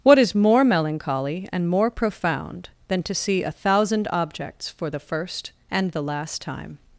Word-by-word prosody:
What 280 +2 +11
is 245 -7 +5
more 215 +5 +6
melancholy 155 - 0
and 175 -2 -1
more 205 +6 +3
profound 180 -6 -3 0.2
than 185 -3 -1
to 200 - -4
see 195 0 0
a 155 - -4
thousand 210 +4 +2
objects 170 -2 -5
for 165 -3 -5
the 145 0 -6
first 160 +4 -6 0.2
and 190 -2 0
the 155 - -4
last 145 +1 -5
time? - - -10
180 Hz, 170 wpm, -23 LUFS, 155-210 Hz, 0.2 s, What